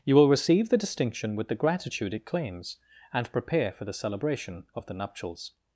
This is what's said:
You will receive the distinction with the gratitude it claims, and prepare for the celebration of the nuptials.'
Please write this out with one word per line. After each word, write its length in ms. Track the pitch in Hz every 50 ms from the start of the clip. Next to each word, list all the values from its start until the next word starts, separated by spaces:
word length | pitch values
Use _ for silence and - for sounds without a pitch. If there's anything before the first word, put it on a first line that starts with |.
| _
You 120 | 139 135
will 140 | 143 147 139
receive 400 | 143 131 - - 165 196 226 226
the 100 | 254 220
distinction 560 | 208 - - - 135 117 - - - 107 104
with 120 | 104 113
the 80 | - 120
gratitude 560 | 110 - 151 175 180 - 127 - - 110 98
it 140 | 104 107 _
claims, 520 | - - 175 156 104 90 90 92 - - _ _ _ - - - _ -
and 180 | 127 120 -
prepare 400 | - 123 - - 165 165 123 98
for 140 | - - 104
the 80 | 101 95
celebration 720 | - - 107 101 101 - 151 143 - - - 90 85 - _ _
of 140 | 117 -
the 80 | - 95
nuptials.' 580 | 92 101 - _ - - 87 85 - - - _ _ _ _ _